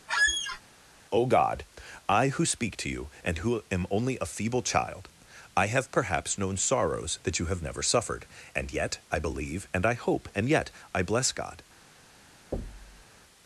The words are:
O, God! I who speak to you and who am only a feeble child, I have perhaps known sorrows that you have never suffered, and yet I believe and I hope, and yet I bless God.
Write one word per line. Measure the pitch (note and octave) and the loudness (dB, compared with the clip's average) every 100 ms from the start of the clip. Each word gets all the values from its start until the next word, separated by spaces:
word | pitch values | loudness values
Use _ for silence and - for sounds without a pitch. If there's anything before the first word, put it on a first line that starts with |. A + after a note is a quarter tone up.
| - - - - - - - - - - - | -2 2 4 2 -4 -10 -14 -20 -20 -20 0
O, | G#2 | 2
God! | B2+ G#2+ A#1+ A1 - - - - - | 6 6 4 0 -10 -16 -18 -8 2
I | G2+ C3+ | 4 4
who | C3+ | 2
speak | E3 - A2 - | 0 0 -2 -4
to | D2 | -6
you | B1 C2 - | -6 -8 -6
and | - D#2+ | -4 0
who | A2+ A#2 - | 0 0 0
am | F#2 F2 | -2 0
only | G2+ B2+ B2+ | 0 0 -2
a | - | -6
feeble | - G#2+ B2 | -4 0 0
child, | - - B1 - - - - - - - | 2 0 0 -8 -16 -20 -20 -20 -2 0
I | G2+ | 4
have | C3 B2 | 2 2
perhaps | - A2 D2+ - - | 0 2 -2 -2 -2
known | F#2+ F#2+ | -2 0
sorrows | - C3 F2+ A#1+ E2+ - | 2 4 2 0 -4 -4
that | - - | -2 -2
you | |
have | E2 F2+ | -2 -2
never | D2 B1 | -4 -4
suffered, | - B2 - A1+ - - - | 2 2 0 -8 -10 -20 -8
and | - C2 | -6 -4
yet | C#2+ F2 - - | -2 -4 -6 -4
I | F2 | -2
believe | D2+ B1 D2 F2 - | -2 -4 -4 -6 -4
and | F#2 | 0
I | G#2+ | 2
hope, | A#2+ - E3 - | 2 0 -2 -2
and | G2+ A#2+ | -2 2
yet | D3+ - - - | 2 0 -10 -6
I | F#2+ | -2
bless | F2+ A2+ C3 | 0 2 0
God. | - - - - - - - - - - - - - - - - - - - - - | -2 -8 -12 -20 -20 -20 -20 -20 -20 -20 -20 -10 -8 -8 -14 -20 -20 -20 -20 -20 -20